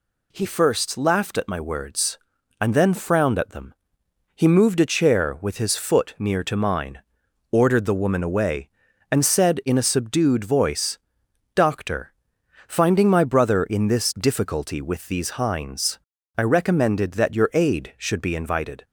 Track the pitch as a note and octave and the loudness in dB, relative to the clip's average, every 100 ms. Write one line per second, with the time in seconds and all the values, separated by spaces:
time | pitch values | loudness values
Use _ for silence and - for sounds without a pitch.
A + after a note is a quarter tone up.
0 | _ _ _ - G3 - D#3+ A2+ - - | _ _ _ -8 -6 2 2 2 -6 -2
1 | D3+ F3+ G3+ - - F2 D#2 D2+ C#2 - | 0 0 -2 -6 -4 -6 -6 -6 -6 -6
2 | - - _ _ _ _ A2 A#2 F#3+ F3+ | -6 -6 _ _ _ _ 0 2 2 0
3 | - E3+ C#3+ F#2+ - - C2 _ _ _ | 0 2 2 0 -4 -8 -16 _ _ _
4 | _ _ _ _ D#3+ F3 A3 E3+ D#3 - | _ _ _ _ 4 6 4 2 0 2
5 | D#3+ G#2+ D2+ C#2 G2+ - A2 - - C#3 | 2 2 0 -4 -6 -4 -4 -4 0 0
6 | - - G#2 F#2+ F2+ G#2 G#2 F2 C2+ C2+ | 0 -4 -2 -2 -2 -2 -2 -2 -6 -14
7 | _ _ _ _ _ A2+ B2+ B2 G#2 G2 | _ _ _ _ _ 2 4 2 0 -2
8 | G2 F#2 F2 F#2+ G2+ D2 - _ _ _ | 0 0 -2 -2 -2 -4 -10 _ _ _
9 | _ C#3 C#3+ - F3+ D#3 - B2+ B2 C3 | _ 0 2 2 2 0 0 0 0 -2
10 | A2+ E3 D#3 A#2+ G2+ C#3 F2 D2 - - | -2 0 2 0 0 0 0 -2 -8 -10
11 | _ _ _ _ _ - D#3+ - - D2 | _ _ _ _ _ 0 0 -2 -8 -8
12 | - _ _ _ _ _ _ - E3 F#3 | -8 _ _ _ _ _ _ 0 2 4
13 | G3+ F#3 C#3+ B2+ A#2 G2 - G#2 G#2 A#2+ | 4 4 4 2 4 2 0 0 0 0
14 | - - C3+ - F#2+ D#2+ D2 D2+ C#2+ F2 | -2 -2 -2 0 -4 -4 -6 -8 -6 -6
15 | - F2+ E2+ - B2 E2+ C#2 C2+ - - | -4 -4 -4 -4 -4 -4 -6 -6 -6 -8
16 | _ _ _ - A2+ E3+ F3 E3+ A#2+ G2+ | _ _ _ -4 0 2 2 2 2 0
17 | F#2+ F#2+ G#2+ G#2+ A2 D#3 E3 E2+ C2+ _ | -2 0 -2 2 2 2 0 0 -6 _
18 | - F#2 F2+ E2 E2 E2 D2+ C2+ _ | -6 -4 -4 -4 -4 -4 -4 -12 _